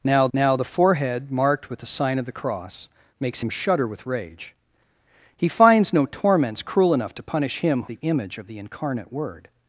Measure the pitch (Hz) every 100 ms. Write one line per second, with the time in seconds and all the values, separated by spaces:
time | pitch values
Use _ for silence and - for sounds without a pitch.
0 | 139 139 135 135 139 131 127 - 185 160
1 | 135 123 139 131 139 143 - 120 113 -
2 | 135 131 123 - 135 98 92 - - _
3 | _ _ 131 - 117 - - 175 117 101
4 | 127 123 87 85 - _ _ _ _ _
5 | _ _ _ _ 170 - 226 226 196 165
6 | 135 - 202 185 123 107 - 196 180 143
7 | 104 - - 160 139 - 170 131 113 113
8 | 160 156 98 - 101 107 101 - 147 123
9 | 95 131 139 82 - _